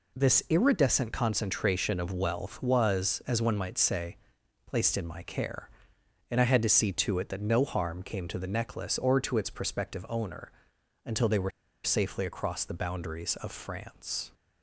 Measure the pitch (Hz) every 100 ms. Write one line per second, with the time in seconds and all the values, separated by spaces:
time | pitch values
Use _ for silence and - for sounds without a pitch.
0 | _ 131 135 - - 170 262 214 131 -
1 | 117 - 117 107 101 - 107 92 - 90
2 | 90 92 90 90 - - 123 127 110 95
3 | 92 - - 117 113 104 92 - - 92
4 | 85 - _ _ _ _ - 123 - 101
5 | 85 80 - - - - - - - _
6 | _ _ _ 120 120 127 110 - 104 -
7 | - 92 - 98 104 113 139 104 85 87
8 | - 98 87 92 90 107 117 101 92 -
9 | 131 135 - 117 - - 98 - 95 92
10 | 101 117 101 85 - _ _ _ _ _
11 | - 110 117 104 95 - _ _ - -
12 | 95 - 92 - 87 - - - 90 90
13 | 85 80 87 - 104 - - 92 101 -
14 | - - - _ _ _